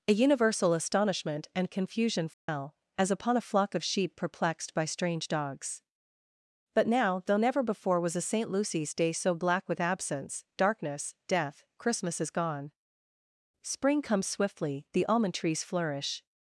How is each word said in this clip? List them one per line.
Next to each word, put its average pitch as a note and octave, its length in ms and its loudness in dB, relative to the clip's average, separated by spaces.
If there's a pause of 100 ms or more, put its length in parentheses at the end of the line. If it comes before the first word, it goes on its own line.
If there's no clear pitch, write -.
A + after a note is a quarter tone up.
A G#3+ 60 4
universal A3 600 4
astonishment E3 800 0
and F#3 160 -2
confusion G3 580 -2
fell, C#3+ 480 -8 (220)
as F#3+ 140 2
upon A#3 260 0
a A3+ 100 -2
flock G3+ 280 2
of E3 80 0
sheep - 320 -2
perplexed - 580 -4
by D#3+ 100 0
strange E3 440 -2
dogs. D3 560 -6 (920)
But G#3+ 140 4
now, G#3+ 400 2
though G3+ 100 4
never B3 240 2
before F#3 380 0
was E3+ 160 -2
a F3 60 0
Saint A3 280 -2
Lucy's F3+ 460 -2
Day E3 160 2
so F3 240 0
black F3 340 -2
with E3+ 100 -2
"absence, E3+ 640 -4 (140)
darkness, F3 580 -2 (120)
death," D#3+ 380 -2 (120)
Christmas F#3+ 420 -2
is D#3+ 120 -2
gone. D3+ 400 -4 (880)
Spring C#4+ 400 0
comes G3+ 240 0
swiftly, D3+ 680 -4
the F3+ 120 2
almond F#3 300 2
trees D#3+ 280 -2
flourish. D3+ 600 -4 (220)